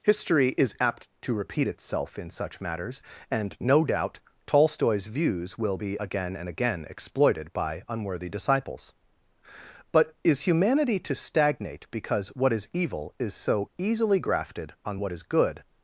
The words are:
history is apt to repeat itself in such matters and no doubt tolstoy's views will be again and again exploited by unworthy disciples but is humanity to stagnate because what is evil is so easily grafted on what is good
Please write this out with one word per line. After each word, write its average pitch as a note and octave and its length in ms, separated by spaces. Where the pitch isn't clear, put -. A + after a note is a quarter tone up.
history D#3 540
is - 220
apt - 300
to B2 140
repeat A2 320
itself - 500
in F2 140
such - 280
matters F2+ 440
and G#2+ 300
no C#3 240
doubt G2+ 360
tolstoy's B2+ 580
views G#2+ 540
will G2+ 180
be G2 220
again F#2+ 420
and F2 100
again F2+ 400
exploited G2+ 640
by E2 380
unworthy G2 400
disciples G2+ 640
but - 320
is D3+ 180
humanity G#3+ 580
to C#3+ 160
stagnate C3 760
because G#2+ 440
what B2+ 180
is G#2+ 220
evil G2+ 440
is A2 140
so G#2 460
easily G#3 400
grafted E2 560
on G2+ 160
what G2 140
is E2+ 100
good G#2+ 400